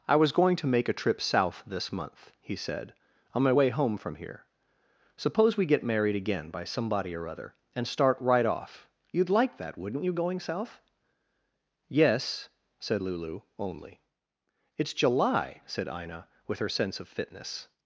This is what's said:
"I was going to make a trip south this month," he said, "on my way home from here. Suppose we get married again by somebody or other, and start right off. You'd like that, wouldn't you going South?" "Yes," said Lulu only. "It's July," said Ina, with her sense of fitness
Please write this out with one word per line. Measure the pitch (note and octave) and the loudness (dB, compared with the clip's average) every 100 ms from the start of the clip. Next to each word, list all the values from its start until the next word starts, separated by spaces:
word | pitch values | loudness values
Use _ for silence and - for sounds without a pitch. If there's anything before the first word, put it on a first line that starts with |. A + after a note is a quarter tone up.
| - | 4
"I | |
was | D3 D3+ | 6 6
going | D#3 F3+ F3+ | 6 4 4
to | C#3+ | 4
make | B2 A2+ | 2 2
a | |
trip | - A#2+ A2 | 0 0 0
south | - A2+ F#2 - - | 2 2 2 -4 -8
this | F#2 - | -8 -6
month," | F#2+ D2+ _ - _ | -6 -8 _ -20 _
he | - | -10
said, | G2 - D#2 - _ _ _ _ | -8 -6 -8 -10 _ _ _ _
"on | B2 | 0
my | C3+ | 4
way | B2+ C3+ | 4 4
home | A#2+ C3 G#2 | 2 0 -2
from | F2 | -6
here. | D2+ E2+ - _ _ _ _ _ _ _ - | -10 -12 -14 _ _ _ _ _ _ _ -6
Suppose | D3 - A3 A3 | -2 4 4 4
we | |
get | E3 C#3+ | 2 2
married | A#2 A2 G#2+ | 2 2 2
again | G2+ G2 F#2 D#2 | 0 -2 -4 -4
by | F2 | -10
somebody | F2 - A2+ G2+ F2+ | -6 -4 -2 -2 -2
or | E2+ E2 | -6 -6
other, | D#2+ - _ _ | -8 -12 _ _
and | B2 | -6
start | A#2 - C3+ B2+ | -6 2 2 4
right | B2+ B2 | 4 4
off. | A#2 E2+ - - _ _ _ | 4 0 -6 -18 _ _ _
You'd | D#3+ F3 | -2 2
like | G#3 C4 - | 2 2 -2
that, | E2 - | -10 -8
wouldn't | G2 C3 | -6 -4
you | F3+ | -4
going | F3 F3 F3+ | -2 -4 -4
South?" | - E3+ A#3+ - _ _ _ _ _ _ _ _ _ _ _ | -6 -6 -8 -14 _ _ _ _ _ _ _ _ _ _ _
"Yes," | C3 D3 A#2 - - - _ _ _ | 2 4 2 -4 -10 -14 _ _ _
said | - G#2+ | -2 -2
Lulu | F#2+ F2 D#2+ F2+ _ - | 0 -4 -6 -8 _ -8
only. | G2+ D#2 C#2 C2 _ _ _ _ _ _ _ - | -8 -8 -14 -20 _ _ _ _ _ _ _ -6
"It's | D3 | -6
July," | - C#3 B2+ A3+ D3+ C2+ - | 0 2 4 2 0 -2 -12
said | - - D#2+ | -10 -8 -6
Ina, | E2+ E2+ E2 - _ - | -8 -10 -12 -14 _ -8
with | G2+ | -4
her | G#2 | -4
sense | - G2+ - | -2 -4 -4
of | - | -10
fitness | - - F#2 - - - _ | -8 -8 -10 -12 -14 -16 _